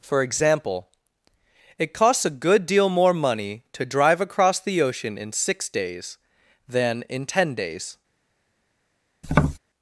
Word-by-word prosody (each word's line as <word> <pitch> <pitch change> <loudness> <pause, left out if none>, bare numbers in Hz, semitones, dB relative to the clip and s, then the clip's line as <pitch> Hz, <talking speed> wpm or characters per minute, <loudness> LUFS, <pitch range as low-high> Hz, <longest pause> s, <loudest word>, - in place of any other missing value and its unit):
For 140 -2 0
example, 130 -8 0 0.9
it 160 -1 -3
costs 245 +2 +4
a 155 -7 -3
good 185 - +3
deal 195 +2 +4
more 180 0 +4
money 115 -8 -3
to - - -5
drive 140 +7 +4
across 190 -1 +2
the 185 -3 -2
ocean 115 -5 -2
in 105 +1 -11
six 110 - -1
days 90 0 -7 0.5
than 120 -1 -1
in 130 +2 -7
ten 165 -3 0
days. - - -7
150 Hz, 130 wpm, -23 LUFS, 120-185 Hz, 0.9 s, costs